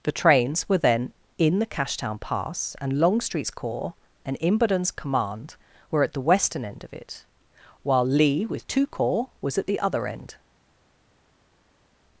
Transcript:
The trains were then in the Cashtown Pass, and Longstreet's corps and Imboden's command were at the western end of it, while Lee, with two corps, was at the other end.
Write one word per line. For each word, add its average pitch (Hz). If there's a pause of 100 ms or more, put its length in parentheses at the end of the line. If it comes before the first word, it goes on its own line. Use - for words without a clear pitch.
The 151
trains 143
were 190
then 123 (240)
in 165
the 220
Cashtown 113
Pass, -
and 135
Longstreet's 175
corps 120 (320)
and 135
Imboden's 196
command 117 (360)
were 147
at 127
the 131
western 160
end 104
of -
it, - (600)
while 131
Lee, 147
with 151
two 277
corps, 147 (120)
was 143
at -
the 202
other 123
end. - (1800)